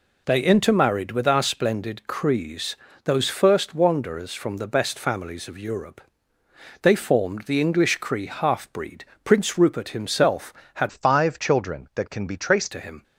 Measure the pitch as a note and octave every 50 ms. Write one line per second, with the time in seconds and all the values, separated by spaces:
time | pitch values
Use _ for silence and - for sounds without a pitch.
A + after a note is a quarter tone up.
0 | _ _ _ _ _ - B2+ C3 - E3 G3 G#3+ - - A3 F#3 D3 A#2 G2+ G2+
1 | F#2+ G2 A2 B2 A#2+ C#3+ C#3 C#3 C3 - - _ B2 A2+ A2+ G#2 G2+ A2+ G#2+ G#2+
2 | _ - - - - D3+ B2+ G#2+ E2 D#2 D#2+ - - - - _ - - - _
3 | _ - C#3 C3+ B2+ - - - - F#3+ G3+ F#3+ - - - D3+ F3 F3 E3 D3+
4 | A#2 F#2 E2 E2 F2+ F2+ - - - A2 G2+ G2 G#2+ G2+ - C3+ - - - -
5 | - - A2+ G2 F2 E2+ F2 F2 - - E2+ F#2+ G2+ A2 A2+ G2 D2+ D2+ - -
6 | _ _ _ _ _ _ _ _ _ _ _ - - - - _ - F3 G#3 -
7 | - - C#3+ A#2 G2 F2+ F#2+ G#2+ - - C#3 C#3+ D3 E3 E3 F3 E3+ - - -
8 | - - C3 G#2 G2 - - - - D3+ B2 - - _ _ F2 D#2+ - - -
9 | - _ _ _ _ - G#3 G#3+ F#3 - - - F3 D#3+ - B2 G#2+ - - A2+
10 | G#2+ G#2+ - - C#3+ D3+ G2 E2 - - _ - - _ _ - D3 - - _
11 | - C3+ C3+ C#3+ D#3+ E3 C#3+ - - - D3 B2+ G2 F#2 D#2+ C#2 C2 _ _ -
12 | G2+ - - A2 G2+ E2+ G2 F2+ - - F#3 G3+ - - - F2 - F2 D#2+ D#2
13 | _ _ _